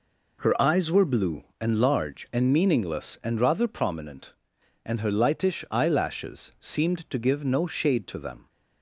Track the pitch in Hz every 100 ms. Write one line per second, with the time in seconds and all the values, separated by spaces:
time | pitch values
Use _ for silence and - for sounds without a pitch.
0 | _ _ _ _ 113 - 135 175 160 185
1 | 165 123 92 76 - _ 113 107 127 131
2 | 76 - - 120 127 147 190 143 90 76
3 | - - 117 113 123 170 233 - 110 80
4 | 76 69 - _ _ _ _ _ - 117
5 | 107 104 123 156 190 - - 113 151 139
6 | 78 - - - - _ - - 165 180
7 | - 127 120 143 143 135 170 - 151 123
8 | - 82 69 60 - _ _ _